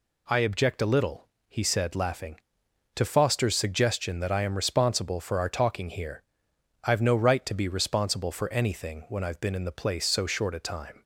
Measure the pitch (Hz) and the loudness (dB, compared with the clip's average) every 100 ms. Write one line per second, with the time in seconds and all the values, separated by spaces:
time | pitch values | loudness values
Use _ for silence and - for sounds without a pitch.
0 | _ _ - 120 117 101 131 - 107 135 | _ _ -2 0 2 2 0 2 2 2
1 | 98 71 _ _ _ - 101 104 87 95 | 2 -6 _ _ _ -4 0 0 0 -2
2 | 90 82 80 78 _ _ _ _ _ - | -4 -4 -12 -14 _ _ _ _ _ -2
3 | 113 147 147 - 117 - 101 95 120 - | 2 4 4 2 0 0 -2 2 2 2
4 | - 87 90 98 101 98 - - 123 - | -4 -4 0 0 0 -2 0 2 2 0
5 | 90 90 - 95 90 - 120 - 90 95 | -2 -6 -2 -2 0 0 0 0 -8 -6
6 | 78 - _ _ _ _ _ _ - 113 | -8 -10 _ _ _ _ _ _ 0 2
7 | 120 117 120 135 - 98 95 92 - 107 | 4 6 6 4 0 -2 -2 0 0 0
8 | 101 98 90 - 104 120 120 90 82 78 | 0 -2 -4 -4 -2 0 0 -2 -8 -10
9 | - 104 90 82 101 95 90 - 110 87 | -8 -6 -4 -2 -2 -2 -4 -4 -4 -2
10 | - - 90 - 101 82 - 85 73 - | -2 0 -2 -2 -2 -4 -8 -8 -10 -16